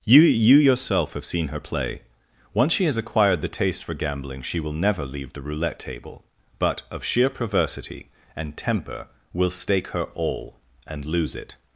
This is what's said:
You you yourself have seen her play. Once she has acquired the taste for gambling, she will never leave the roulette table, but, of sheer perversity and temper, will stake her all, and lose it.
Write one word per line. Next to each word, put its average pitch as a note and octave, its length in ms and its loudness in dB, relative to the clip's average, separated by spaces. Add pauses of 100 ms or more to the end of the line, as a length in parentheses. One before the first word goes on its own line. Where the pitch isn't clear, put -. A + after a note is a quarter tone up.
You B2+ 180 8
you B2+ 360 6
yourself A#2+ 560 4
have D2 120 -6
seen E2 240 -2
her D2 100 -6
play. B1+ 420 -4 (540)
Once C3 180 2
she F#3+ 120 0
has C3+ 120 0
acquired G2+ 440 2
the F2+ 60 -2
taste F#2+ 360 -2
for E2+ 100 -6
gambling, C#2+ 480 -6
she - 180 -4
will D2+ 140 -4
never F2 320 0
leave C2+ 280 -10
the C#2 100 -12
roulette D2+ 340 -4
table, - 480 -12 (320)
but, E2+ 320 -2
of D#2+ 140 -8
sheer B2 260 2
perversity G2 800 -4 (280)
and D2+ 220 -8
temper, C2 500 -4 (240)
will F2+ 200 0
stake G2 380 -2
her F2 160 -2 (100)
all, B1+ 420 -4 (300)
and C#2+ 180 -8
lose D#2+ 300 -2
it. - 200 -12 (200)